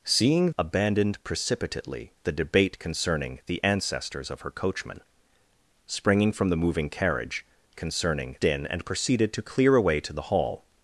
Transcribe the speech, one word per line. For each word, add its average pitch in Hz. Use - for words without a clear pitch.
Seeing 165
abandoned 101
precipitately -
the 85
debate 82
concerning 78
the 90
ancestors 82
of 69
her 71
coachman, -
springing 104
from 95
the 87
moving 82
carriage, 65
concerning 76
in 73
and -
proceeded 110
to 110
clear 135
a 117
way 78
to -
the 73
hall. 76